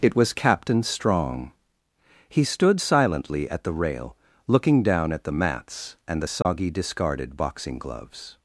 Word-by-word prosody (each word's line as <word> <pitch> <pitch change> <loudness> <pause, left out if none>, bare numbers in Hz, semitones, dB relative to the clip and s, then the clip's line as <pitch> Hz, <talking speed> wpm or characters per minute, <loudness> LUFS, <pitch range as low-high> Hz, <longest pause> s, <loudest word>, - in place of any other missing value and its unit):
It - - +4
was 120 -2 +4
Captain 115 -3 +2
Strong. 80 - -1 0.8
He 150 - +2
stood 185 +6 +3
silently 80 - +1
at - - -7
the - - -3
rail, 80 -7 -4 0.3
looking 135 +3 +5
down 85 -7 +1
at 80 - -6
the 80 - -4
mats 80 -3 -4
and 80 -2 -4
the 75 - -3
soggy 90 +3 -2
discarded - - -4
boxing 65 -2 -6
gloves. - - -12
90 Hz, 150 wpm, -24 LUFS, 75-120 Hz, 0.8 s, looking